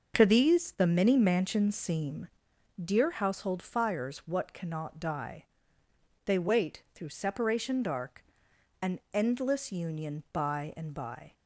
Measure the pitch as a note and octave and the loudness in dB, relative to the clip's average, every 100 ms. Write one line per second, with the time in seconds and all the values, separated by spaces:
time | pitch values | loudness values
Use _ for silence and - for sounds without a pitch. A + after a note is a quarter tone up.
0 | _ - G#3 A#3 D4 E4+ - - F3 E3+ | _ 6 8 8 6 4 2 0 4 6
1 | G#3 C4+ G3 F3+ F#3+ G#3+ G#3 G3+ - D#3+ | 6 6 4 2 0 0 0 -2 -4 -4
2 | D3 D#3 F3+ _ _ _ _ - E3+ G3+ | -4 -8 -12 _ _ _ _ -12 -2 2
3 | D#4 - G3 F#3+ G3 F#3 - A#3+ A3+ E3 | 0 0 -4 -2 -6 -6 -4 -2 -2 -2
4 | C3 C#3 - F3+ - - E3+ D#3+ D#3+ D#3 | -6 -10 -6 -6 -6 -8 -8 -6 -8 -6
5 | E3 D3 A#2 - _ _ _ _ _ _ | -6 -6 -8 -12 _ _ _ _ _ _
6 | _ _ - F#3+ E3+ A3+ D#3 - _ - | _ _ -2 0 2 2 0 -8 _ -14
7 | D#3 - G3 G3+ A3+ A3+ B3 C4 G#3 C3 | -12 -6 -6 -2 -2 0 -2 -2 -2 -4
8 | B2+ - _ _ _ _ _ _ F#3 F#3 | -6 -14 _ _ _ _ _ _ -4 -4
9 | _ G#3 A3+ B3 C4 C#4 - F#3 E3 D#3 | _ 0 0 0 0 0 -2 -6 -6 -6
10 | D#3 D3 - E3+ D3 D3 D3 - D#3 D3 | -6 -8 -6 -4 -2 -2 -6 -10 -10 -8
11 | A#2+ A#2+ D3 _ | -10 -10 -18 _